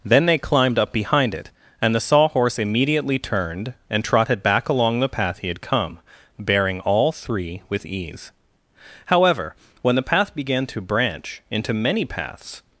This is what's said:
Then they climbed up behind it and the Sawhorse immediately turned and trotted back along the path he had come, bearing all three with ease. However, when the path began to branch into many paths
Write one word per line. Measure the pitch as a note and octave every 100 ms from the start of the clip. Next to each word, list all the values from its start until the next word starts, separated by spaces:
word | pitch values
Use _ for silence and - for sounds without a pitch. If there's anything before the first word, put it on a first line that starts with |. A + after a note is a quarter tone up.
Then | F#2+ B2
they | E3+ D#3+
climbed | - C#3 B2+ A#2
up | G#2+
behind | A2 G#2 D3 B2+
it | E2 - _ _ _
and | A2+
the | A2+
Sawhorse | - D3 D#3 C3+ B2 -
immediately | G#2 A2 C#3 D3+ - C3
turned | - G#2 E2+ E2+ A#2 - _
and | G#2+
trotted | - A#2 A2 A#2
back | G#2 G#2 -
along | C3 A#2 A#2
the | C3
path | - F#2+ -
he | F#2
had | E2+
come, | - B2+ E2 D#2+ _ - _ -
bearing | G#2 G2+ F#2+ F#2
all | F#2+ G2+ D3
three | - - G#2+ F2 F2+ _
with | G2+ -
ease. | F#2+ E2 - - _ _ _ _ _ - - -
However, | F3+ F3+ C3+ D#2 - _ _
when | B2+
the | B2+
path | B2+ E3+ G3+
began | D#3 C3+ C3 C3
to | A2+
branch | F#2 G#2+ A#2+ D#2 - - _
into | A2 G#2+
many | A2 A#2 A3
paths | D#3+ - C#2 - - - _ _